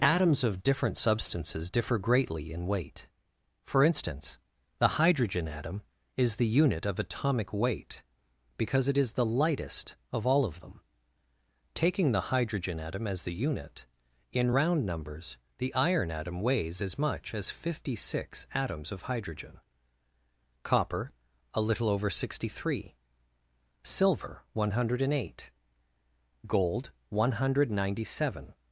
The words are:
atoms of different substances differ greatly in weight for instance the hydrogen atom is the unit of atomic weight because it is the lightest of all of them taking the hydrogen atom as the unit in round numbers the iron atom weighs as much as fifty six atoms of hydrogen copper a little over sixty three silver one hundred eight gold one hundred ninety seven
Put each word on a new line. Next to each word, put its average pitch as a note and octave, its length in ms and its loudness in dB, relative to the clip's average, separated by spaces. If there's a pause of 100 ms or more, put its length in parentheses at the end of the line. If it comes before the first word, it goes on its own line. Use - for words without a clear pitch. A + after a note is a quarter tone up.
atoms E3 400 4
of G2 200 0
different C3+ 340 2
substances F2+ 720 0
differ A#2 300 0
greatly F#2 520 0
in F2 140 -4
weight F#2+ 420 -4 (560)
for C3+ 200 4
instance E2+ 560 0 (400)
the A#2 180 4
hydrogen C3 500 2
atom D#2+ 360 -6 (320)
is A#2+ 220 2
the A#2 100 2
unit A2 380 4
of G2 140 0
atomic A#2+ 520 -2
weight G#2+ 520 -2 (520)
because B2+ 320 2
it C3+ 80 2
is C3+ 180 2
the A#2+ 120 2
lightest A#2 720 -2 (160)
of A2+ 120 -2
all C3+ 200 4
of E2 160 -6
them - 180 -16 (920)
taking E3 400 2
the F#2+ 180 0
hydrogen G2+ 480 0
atom E2+ 260 -4
as F#2+ 180 -2
the F2 100 -4
unit G#2+ 540 -4 (440)
in B2 200 2
round D3 360 2
numbers D#2 500 -6 (220)
the B2+ 160 -4
iron C3 380 2
atom E2+ 300 -4
weighs F#2+ 380 0
as G2 160 -2
much C3 380 -4
as G#2 160 -2
fifty - 600 -4
six - 440 -6
atoms F#2+ 380 -4
of F#2+ 100 -8
hydrogen F#2 560 -6 (1040)
copper G#2+ 500 0 (420)
a A2 80 2
little A2 260 2
over G2+ 200 2
sixty - 380 -2
three A2 480 -6 (880)
silver - 680 0
one G#2+ 200 0
hundred A#2+ 300 0 (100)
eight - 380 -4 (960)
gold G2 460 0 (180)
one A2+ 220 2
hundred C3+ 400 2
ninety G2+ 420 -2
seven B2+ 420 -4 (180)